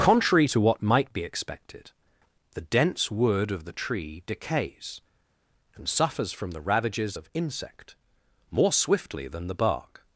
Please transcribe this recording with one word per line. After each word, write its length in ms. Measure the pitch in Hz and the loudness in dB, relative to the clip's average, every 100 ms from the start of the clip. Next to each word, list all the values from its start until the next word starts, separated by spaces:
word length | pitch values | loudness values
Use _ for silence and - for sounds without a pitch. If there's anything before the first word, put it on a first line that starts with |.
Contrary 460 | 185 226 - 175 | 6 4 6 4
to 160 | 147 113 | 4 4
what 200 | 107 - | 2 2
might 320 | 107 123 - | 2 2 2
be 120 | - | -6
expected, 640 | 85 - - 80 - - - _ _ _ _ _ _ | -8 -8 -10 -12 -16 -20 -20 _ _ _ _ _ _
the 60 | - | -14
dense 500 | 80 117 165 160 - | 0 2 2 0 -4
wood 400 | 104 120 98 107 | 0 2 2 0
of 140 | 92 | -4
the 80 | 80 | -8
tree 500 | - - 113 78 78 - | -10 -6 -6 -6 -12 -10
decays, 720 | 110 - 160 85 - - - _ _ _ _ _ _ _ | -10 -4 -2 -2 -8 -16 -16 _ _ _ _ _ _ _
and 120 | - - | -12 -6
suffers 460 | - 143 - 101 | 0 0 0 -6
from 160 | - 92 | -6 -8
the 120 | 82 | -6
ravages 580 | 76 107 113 101 107 - | 0 0 0 -2 -4 -6
of 120 | - | -8
insect, 600 | 165 165 - - - - - _ _ _ _ _ | -4 -4 -6 -12 -14 -20 -20 _ _ _ _ _
more 240 | - 185 | 2 6
swiftly 540 | - - 190 - 73 67 | 4 4 0 0 -8 -6
than 220 | 80 87 | -6 -6
the 60 | |
bark. 520 | 90 110 64 - - _ | 0 2 0 -6 -20 _